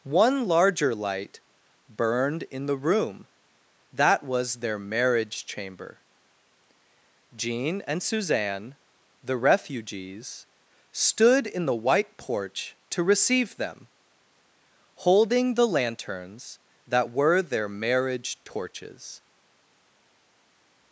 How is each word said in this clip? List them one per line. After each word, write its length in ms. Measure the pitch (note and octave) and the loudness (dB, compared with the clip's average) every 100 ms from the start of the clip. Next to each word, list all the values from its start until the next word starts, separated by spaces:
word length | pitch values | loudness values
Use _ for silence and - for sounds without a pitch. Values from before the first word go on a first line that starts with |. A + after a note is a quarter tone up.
One 460 | C3+ D#3+ A#3 C#4 A3 | 2 4 4 4 2
larger 480 | E3+ G3 E3 C#3+ G#2+ | 4 4 4 0 0
light 460 | G2+ F#2+ G#2+ - _ _ _ _ _ | -2 -4 -6 -14 _ _ _ _ _
burned 540 | A2 A2+ B2 C#3 D#3+ | -2 0 2 0 -2
in 240 | C#3+ C3 C#3 | -8 -8 -4
the 100 | C#3 | -2
room 500 | C#3+ G#3 C3+ G2 - _ _ _ _ _ _ | 0 0 0 -8 -20 _ _ _ _ _ _
that 320 | B2+ D3 G3 | 2 4 2
was 320 | C#3 B2+ B2 A#2+ | 0 -2 -2 -4
their 220 | A#2 G#2 | -4 -4
marriage 680 | G2+ A2 B2+ A#2+ A2 - - | -4 0 2 2 -2 -8 -12
chamber. 540 | - G2 F#2 F#2+ - _ _ _ _ _ _ _ _ _ _ _ _ _ A2+ | -10 -10 -12 -16 -18 _ _ _ _ _ _ _ _ _ _ _ _ _ -8
Jean 460 | A#2 A#2 C#3 G3 - | -4 -2 -2 -4 -4
and 160 | D#3+ | -4
Suzanne, 760 | - A3 F3+ B2 G#2 G2 A2 C#3 _ _ _ _ | -2 -4 0 0 0 -6 -10 -18 _ _ _ _
the 120 | B2 B2+ | -6 2
refugees, 1120 | C3 G3 - B2+ A2 G2+ F#2 G2 B2+ - - _ _ _ _ | 4 4 2 -10 -8 -10 -10 -12 -14 -16 -20 _ _ _ _
stood 560 | - - - A3+ C4 A3 | -2 -2 4 6 6 2
in 180 | F3+ D#3+ | -2 0
the 100 | A#2 | 0
white 400 | A2+ E3+ G#3+ - | 2 2 0 -12
porch 600 | - A2+ F#2+ - - - _ | -4 -4 -4 -8 -12 -16 _
to 120 | - | -2
receive 540 | F3 G3+ - B3+ A3+ - | 2 2 4 2 0 -4
them, 320 | G2 - A2+ _ _ _ _ _ _ _ _ _ _ - | -6 -6 -20 _ _ _ _ _ _ _ _ _ _ -2
holding 600 | F3+ G3 G#3+ B3 B3+ A3+ | 4 4 4 2 2 2
the 100 | A#3 | 2
lanterns 960 | D#3 A#2+ A2+ - F#2 F2+ A2+ - - _ _ - | 2 0 -4 -10 -10 -10 -16 -18 -20 _ _ 0
that 240 | B2 A#2 | 0 2
were 320 | A#2+ D3 F#3 | 2 4 2
their 260 | E3 A#2 G#2 | 0 -2 -2
marriage 720 | G2+ A2+ B2+ C3 B2+ - - | -4 0 0 0 -4 -8 -12
torches. 760 | - G#2+ F2+ - F2+ - - - _ _ _ _ _ _ _ _ _ _ _ _ _ _ _ _ _ | -10 -10 -10 -12 -16 -16 -18 -20 _ _ _ _ _ _ _ _ _ _ _ _ _ _ _ _ _